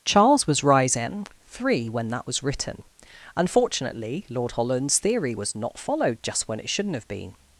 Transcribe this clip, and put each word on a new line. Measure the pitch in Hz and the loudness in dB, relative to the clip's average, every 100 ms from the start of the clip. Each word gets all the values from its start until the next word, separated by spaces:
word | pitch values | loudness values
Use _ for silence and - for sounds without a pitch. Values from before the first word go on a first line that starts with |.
Charles | - 202 226 285 - | 4 6 8 6 4
was | 143 | 2
rising | 143 135 131 120 117 202 202 - - | 6 6 4 0 -2 -6 -10 -16 -20
three | - 262 185 113 | -6 -2 0 -2
when | 117 113 | -4 -4
that | 120 | -4
was | - 117 | -4 -4
written, | 139 127 - - - _ - - - - | -4 -4 -6 -8 -16 _ -20 -20 -8 -2
Unfortunately, | 180 240 247 - 127 117 110 151 - | 2 4 2 -2 -4 -6 -6 -8 -4
Lord | 123 120 | -4 -2
Holland's | - 120 127 139 - | -2 0 0 2 2
theory | 196 240 135 | 2 0 -2
was | 107 101 | -4 -6
not | - - - | -4 -8 -6
followed | - 311 226 113 | -4 0 0 0
just | - - - | -4 -6 -6
when | 110 | -8
it | - | -4
shouldn't | - 202 | -4 -2
have | 135 - | -6 -6
been. | 98 92 - _ | -10 -10 -16 _